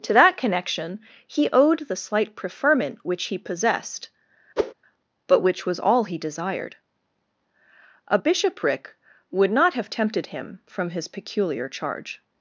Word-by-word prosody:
To - - 0
that 370 0 +9
connection 180 -4 -2 0.3
he 295 - +1
owed 305 +4 +5
the - - -3
slight 210 +3 -2
preferment 230 +5 +1
which 180 0 -3
he 195 - -4
possessed, 190 +4 -2 1.2
but - - +6
which 185 -1 +1
was 180 -1 -2
all 240 -2 +4
he 175 -4 -6
desired. 165 +4 -6 1.3
A - - +4
bishopric 360 +4 0 0.4
would 195 +1 +3
not 335 +10 +5
have 225 -4 -4
tempted 220 0 -2
him 205 -4 -11
from 180 -4 -5
his 170 -1 -5
peculiar 190 - -4
charge. - - -7
205 Hz, 135 wpm, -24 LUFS, 180-250 Hz, 1.3 s, that